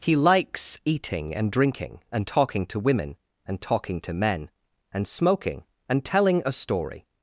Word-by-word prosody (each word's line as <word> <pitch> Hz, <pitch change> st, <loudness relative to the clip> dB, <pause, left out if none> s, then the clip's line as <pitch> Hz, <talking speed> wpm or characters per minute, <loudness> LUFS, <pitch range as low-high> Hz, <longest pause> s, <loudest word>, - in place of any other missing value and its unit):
He 165 Hz, -, +3 dB
likes 175 Hz, +5 st, +4 dB
eating 85 Hz, -, -3 dB
and 105 Hz, -1 st, -1 dB
drinking 135 Hz, +3 st, 0 dB
and 110 Hz, -4 st, -3 dB
talking 110 Hz, -7 st, +1 dB
to 105 Hz, -, -4 dB
women 105 Hz, -, 0 dB, 0.3 s
and 95 Hz, 0 st, -7 dB
talking 105 Hz, -5 st, -2 dB
to 90 Hz, -, -7 dB
men 90 Hz, -5 st, -1 dB, 0.4 s
and 100 Hz, +1 st, -3 dB
smoking 180 Hz, -, +1 dB, 0.2 s
and 135 Hz, +1 st, 0 dB
telling 190 Hz, +2 st, +3 dB
a 135 Hz, -, -1 dB
story. -, -, -2 dB
120 Hz, 160 wpm, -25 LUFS, 100-150 Hz, 0.4 s, likes